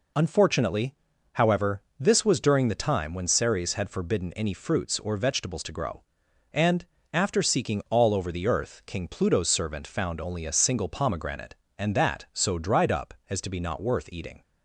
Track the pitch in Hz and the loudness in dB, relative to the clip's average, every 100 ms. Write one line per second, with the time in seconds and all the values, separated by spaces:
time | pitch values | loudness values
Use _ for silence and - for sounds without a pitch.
0 | _ 143 160 - 190 - 107 104 123 _ | _ 0 2 4 4 4 2 0 -4 _
1 | _ _ _ - 113 101 101 101 _ _ | _ _ _ 4 4 6 2 -2 _ _
2 | 135 226 220 143 147 139 127 95 - 127 | 4 4 4 4 4 4 2 0 0 0
3 | 76 90 87 - 117 98 85 - 98 98 | 0 -4 -2 0 2 0 -2 -4 -4 -4
4 | 85 107 87 - 110 90 - 151 65 - | -2 -2 -2 -4 -4 -4 0 0 0 -6
5 | 104 104 123 - - 80 - 80 65 - | -4 0 0 -2 -6 -8 -8 -6 -6 -8
6 | _ _ _ _ _ 139 170 180 - _ | _ _ _ _ _ 0 2 2 -4 _
7 | _ 160 196 208 - 139 113 104 - 113 | _ -2 0 0 0 0 0 -4 0 4
8 | 117 101 90 85 98 90 73 - - 98 | 4 4 -2 -2 0 0 -2 -14 -10 -8
9 | 87 - 202 123 85 - 80 73 71 - | -8 -2 2 2 2 -2 -2 -8 -8 -4
10 | 90 82 85 87 78 - - 123 92 - | -4 -4 -6 -6 -4 0 0 0 -4 -2
11 | 139 82 76 67 53 - _ - 104 104 | -2 -2 -6 -8 -12 -18 _ -6 -2 0
12 | 151 69 - - - 85 85 135 170 82 | 0 -2 -12 -4 -2 -2 0 2 2 -2
13 | - - _ 98 98 90 87 71 113 113 | -4 -18 _ -8 -6 -6 -6 -4 -2 -4
14 | - 85 - - _ _ | -4 -12 -12 -14 _ _